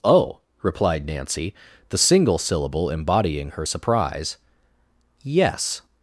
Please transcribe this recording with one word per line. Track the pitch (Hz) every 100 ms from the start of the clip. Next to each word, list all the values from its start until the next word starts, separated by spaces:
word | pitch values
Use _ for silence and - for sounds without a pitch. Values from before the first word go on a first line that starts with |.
"Oh," | 104 160 - - _ _
replied | 95 - 95 80
Nancy, | 73 76 67 - 82 - - - _
the | 95
single | - 185 143 -
syllable | - 82 71 76 85
embodying | 78 78 98 90 73 71
her | -
surprise. | 78 - - 117 76 78 - - _ _ _ _ _ _ _ _
"Yes." | 135 160 165 - - - _ _